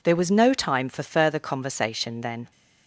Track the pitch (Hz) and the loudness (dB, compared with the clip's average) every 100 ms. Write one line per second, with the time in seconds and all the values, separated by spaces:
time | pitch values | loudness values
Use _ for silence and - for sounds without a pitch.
0 | - 170 175 208 240 269 - 131 131 - | 2 2 2 4 4 2 0 -2 -2 -8
1 | 143 160 156 151 - 135 131 - 113 113 | -2 2 2 0 -6 -6 -6 -4 -4 -4
2 | 120 117 120 117 120 _ _ _ | -8 -6 -8 -10 -14 _ _ _